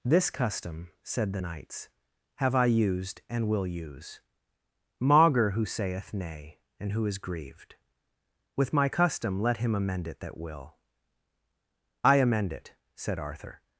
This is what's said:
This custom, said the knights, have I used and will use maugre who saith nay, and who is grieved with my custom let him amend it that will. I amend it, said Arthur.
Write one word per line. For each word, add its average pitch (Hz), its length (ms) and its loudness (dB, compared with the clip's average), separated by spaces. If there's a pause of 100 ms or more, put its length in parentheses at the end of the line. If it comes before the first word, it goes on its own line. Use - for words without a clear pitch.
This 151 280 2
custom, 85 600 -6 (120)
said 104 280 -2
the 95 120 -2
knights, - 480 -10 (480)
have 131 180 0
I 123 120 4
used 98 640 2
and 117 200 -2
will 101 180 0
use 80 540 -8 (800)
maugre 135 500 6
who 107 140 0
saith 95 500 -4
nay, 80 440 -8 (200)
and 104 140 -4
who 110 140 0
is 98 100 -2
grieved 82 600 -10 (800)
with 139 200 0
my 139 140 2
custom 117 520 0
let 117 180 0
him 113 160 0
amend 95 320 -2
it 80 140 -8
that - 160 -10
will. 76 400 -10 (1300)
I 139 120 8
amend 113 360 4
it, - 220 -12 (200)
said 90 240 -4
Arthur. 76 440 -10 (180)